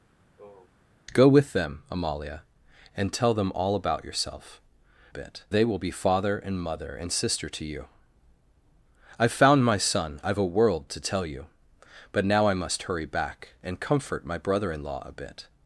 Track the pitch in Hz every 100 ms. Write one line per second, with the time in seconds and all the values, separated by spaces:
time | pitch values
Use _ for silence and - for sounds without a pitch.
0 | _ _ _ _ 104 98 90 _ _ _
1 | - - 139 143 139 95 80 73 - 90
2 | 80 73 73 80 _ _ _ - - -
3 | 98 - 120 104 95 - 95 101 87 73
4 | - - - 71 - - _ _ _ _
5 | - - - - - 104 117 95 90 -
6 | 98 92 101 101 98 95 85 78 76 69
7 | 87 - 117 - 76 - 76 71 - _
8 | _ _ _ _ _ _ _ _ _ _
9 | - - 117 - 139 143 120 101 - 101
10 | 78 73 92 104 95 90 113 82 73 82
11 | - 98 85 67 - _ _ _ - -
12 | - 107 98 104 107 90 82 - - 87
13 | 76 82 76 - - _ 87 92 - 143
14 | - 80 - 85 - 98 101 76 71 69
15 | - - - - - _